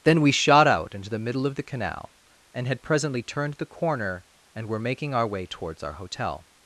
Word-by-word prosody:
Then 160 0 +7
we 145 -1 +7
shot 150 +2 +8
out 140 - +2
into 100 +2 -11
the 110 -1 -4
middle 125 +4 -2
of 140 - -1
the 145 +1 -8
canal 110 - -6 0.4
and 125 0 -5
had 130 -2 -2
presently 150 -5 0
turned 145 +5 -4
the 150 +2 -8
corner 105 - -3 0.3
and 110 0 -9
were 110 0 -4
making 130 +5 -4
our 115 -1 +2
way 100 -3 -6
towards - - -10
our - - -7
hotel. - - -7
130 Hz, 215 wpm, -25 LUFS, 110-145 Hz, 0.4 s, shot